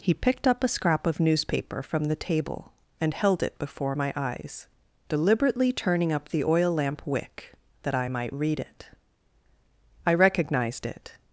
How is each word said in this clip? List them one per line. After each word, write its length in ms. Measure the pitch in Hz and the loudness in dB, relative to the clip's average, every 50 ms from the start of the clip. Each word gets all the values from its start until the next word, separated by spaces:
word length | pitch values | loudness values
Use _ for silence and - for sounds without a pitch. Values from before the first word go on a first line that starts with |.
He 140 | - - 160 | 2 0 0
picked 320 | - - 254 262 - - | 2 2 0 0 4 2
up 160 | 262 247 - - | 2 2 2 0
a 80 | 247 | -2
scrap 340 | - - - 180 160 156 - | -2 0 0 2 0 2 0
of 140 | 170 156 - | -2 0 2
newspaper 640 | 165 160 156 151 - - - 127 - _ - - 135 | 2 4 4 2 0 -2 -4 -4 -4 _ -8 -8 -6
from 220 | - - 151 147 | -4 -4 -2 -2
the 100 | 151 156 | -2 -4
table 580 | 151 - - 165 156 147 - - - - - _ _ _ _ _ _ | -4 -2 -2 -2 -2 -2 -4 -8 -8 -10 -18 _ _ _ _ _ _
and 140 | 160 156 151 | -2 -2 0
held 300 | - - 196 185 170 - | 2 2 2 2 2 0
it 160 | - _ _ | -4 _ _
before 340 | 143 - - - 139 135 135 | -10 -10 -6 -6 -4 -4 -2
my 180 | 143 143 143 - | -2 -4 -4 -4
eyes, 520 | 143 139 127 - - - 143 - - - _ _ _ _ _ _ _ _ | -4 -6 -6 -6 -8 -12 -12 -14 -16 -20 _ _ _ _ _ _ _ _
deliberately 640 | _ 156 147 156 190 226 226 277 277 - 240 254 254 | _ -2 0 4 4 4 4 2 0 2 2 0 0
turning 400 | 254 - - 185 175 170 175 165 | 0 0 0 0 2 2 2 0
up 180 | 156 147 - - | 0 -2 -4 -2
the 140 | - 156 - | -2 -2 2
oil 300 | - 160 170 175 175 170 | 2 2 2 2 2 0
lamp 320 | 156 143 139 147 - - | 0 0 -2 -4 -6 -6
wick 480 | 143 139 120 - - _ - - - - _ _ _ _ _ - | -4 -4 -4 -4 -8 _ -20 -20 -20 -20 _ _ _ _ _ -4
that 100 | 147 131 | -2 -2
I 160 | 127 123 | -2 -2
might 260 | 127 131 120 120 - - | -2 -4 -4 -4 -6 -4
read 280 | 143 151 156 151 - | -2 -2 -2 -2 -2
it. 260 | - - _ _ - - - _ _ _ _ _ _ _ _ _ _ _ _ _ _ _ _ _ _ _ _ - - | -6 -10 _ _ -20 -20 -20 _ _ _ _ _ _ _ _ _ _ _ _ _ _ _ _ _ _ _ _ -4 0
I 60 | 170 170 | 2 4
recognized 720 | 170 185 190 185 - 151 - 151 127 120 113 - - - | 6 6 4 4 2 -2 0 0 0 0 -2 -4 -6 -8
it 340 | 120 - - _ - - - _ _ | -8 -8 -10 _ -20 -20 -20 _ _